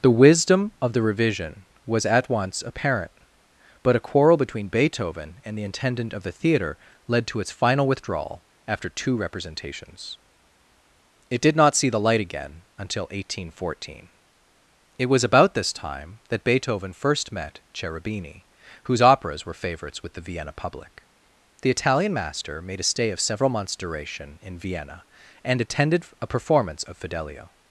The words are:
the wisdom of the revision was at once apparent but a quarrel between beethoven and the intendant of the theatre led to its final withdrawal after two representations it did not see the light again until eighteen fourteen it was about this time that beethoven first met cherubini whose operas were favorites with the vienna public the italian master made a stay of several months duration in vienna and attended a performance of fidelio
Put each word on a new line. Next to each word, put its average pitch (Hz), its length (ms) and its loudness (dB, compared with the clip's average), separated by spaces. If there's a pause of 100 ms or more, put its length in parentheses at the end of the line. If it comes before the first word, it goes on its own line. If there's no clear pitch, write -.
the 131 100 8
wisdom 165 600 8 (100)
of 120 120 0
the 117 100 2
revision 101 600 -2 (220)
was 110 220 0
at 147 200 4
once 98 380 -4
apparent 117 460 -4 (720)
but 123 120 4
a 117 40 2
quarrel 147 360 6
between 117 320 -4
beethoven 87 800 -2
and 107 100 -8
the 107 60 -6
intendant 117 500 -4
of 104 120 -8
the 95 80 -6
theatre 110 480 0 (280)
led 117 200 0
to - 120 -6
its 98 120 -6
final 135 340 2
withdrawal 101 560 -4 (260)
after 101 220 -4
two - 260 -2
representations 85 1000 -10 (1120)
it 123 120 -2
did 151 140 6
not 151 200 6
see 139 140 2
the 110 100 0
light 113 200 4
again 78 440 -8 (160)
until 95 320 -6
eighteen 95 400 -8
fourteen 85 580 -10 (880)
it 127 80 0
was 127 180 4
about 131 300 6
this - 180 -4
time 76 460 -12 (120)
that 113 160 -6
beethoven 107 480 -2
first - 380 -2
met 82 300 -10 (100)
cherubini 82 760 -10 (380)
whose 120 180 4
operas 98 420 4
were 87 80 -10
favorites 80 480 -8
with 85 120 -12
the 90 80 -14
vienna 85 300 -10
public - 520 -12 (580)
the 131 80 2
italian 147 440 0
master 78 460 -8
made 92 200 -10
a 87 60 -6
stay 113 260 0
of 90 80 -8
several 131 320 0
months 104 240 -4
duration 76 680 -10
in 92 160 -12
vienna 85 460 -8 (400)
and 127 180 0
attended 156 460 0 (120)
a - 80 -8
performance 117 540 0
of - 160 -12
fidelio 76 540 -10 (180)